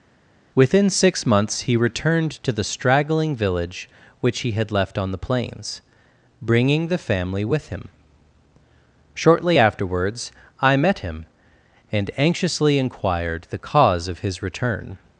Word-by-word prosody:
Within 190 +10 +5
six 185 -1 +3
months 105 +2 +2
he 125 - 0
returned 155 +7 +1
to - - -1
the 105 -1 -3
straggling 150 +7 +1
village 90 -5 -4 0.3
which 125 -1 0
he 125 - -2
had 110 0 -3
left 100 0 -1
on 95 -1 -3
the 95 - -6
plains, 120 0 -5 0.6
bringing 130 +8 +2
the 180 -1 -1
family 95 - -3
with 150 +7 -2
him. - - -11 1.3
Shortly 170 +1 +4
afterwards 100 +1 +1 0.3
I 135 0 +5
met 180 +9 +2
him, 80 -5 -10 0.7
and 105 -2 -2
anxiously 150 -1 +2
inquired 85 -9 -3
the - - -8
cause 100 - +3
of 90 -2 -8
his 95 -1 -6
return. 95 -1 -5
115 Hz, 135 wpm, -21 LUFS, 95-150 Hz, 1.3 s, Within